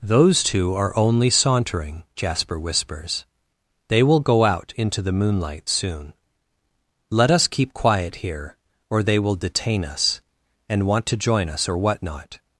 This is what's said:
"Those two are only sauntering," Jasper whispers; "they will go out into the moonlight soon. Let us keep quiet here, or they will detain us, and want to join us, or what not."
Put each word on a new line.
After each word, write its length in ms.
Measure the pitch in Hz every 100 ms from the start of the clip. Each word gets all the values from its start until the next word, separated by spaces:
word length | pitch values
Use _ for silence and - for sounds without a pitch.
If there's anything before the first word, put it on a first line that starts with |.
"Those 400 | 104 113 175 180
two 340 | - 98 90
are 200 | 95 98 -
only 320 | 110 117 123
sauntering," 760 | - 143 123 117 87 76 78 -
Jasper 420 | - 92 78 - 82
whispers; 680 | 82 78 - 78 80 - - _ _ _ _ _ _
"they 120 | 110
will 200 | 135 160
go 240 | 139 117
out 280 | 110 87 - -
into 240 | 110 -
the 100 | 95
moonlight 580 | 95 104 101 78 76 -
soon. 460 | - 95 80 73 - _ _ _ _ _ _ _ _ _
Let 200 | 110 127
us 180 | 170 -
keep 240 | - 127
quiet 440 | - 117 101 87 -
here, 420 | - 76 76 _ _ _ _
or 120 | 110
they 160 | 104 107
will 180 | 104 95
detain 500 | 92 - 117 107 78
us, 340 | 73 - - _ _ _ _ _
and 180 | 104 98
want 200 | 110 -
to 100 | 113
join 320 | 120 110 82
us, 200 | 76 -
or 100 | 90
what 240 | 104 104
not." 380 | 87 73 - - _